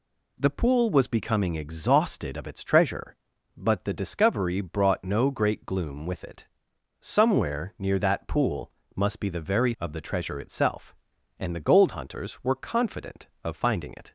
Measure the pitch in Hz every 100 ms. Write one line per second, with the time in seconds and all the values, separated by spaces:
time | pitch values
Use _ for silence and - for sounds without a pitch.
0 | _ _ _ _ 139 - 240 254 233 151
1 | 127 113 - 110 92 80 76 80 101 139
2 | 170 - 71 - 147 - - 156 170 -
3 | - _ _ _ _ - 98 107 - 90
4 | 95 - 220 127 90 92 92 104 98 -
5 | 92 104 139 131 107 107 - 95 80 71
6 | 80 87 - - - _ _ _ _ _
7 | - - 233 165 78 73 87 _ 98 98
8 | 95 98 - 147 120 71 60 _ _ -
9 | 101 - 98 85 78 101 123 113 85 78
10 | - 92 - 71 - - 135 - - _
11 | _ _ _ _ 87 85 78 180 175 78
12 | 67 - 92 - 127 131 - 233 247 -
13 | - - - _ 85 80 120 101 71 -
14 | -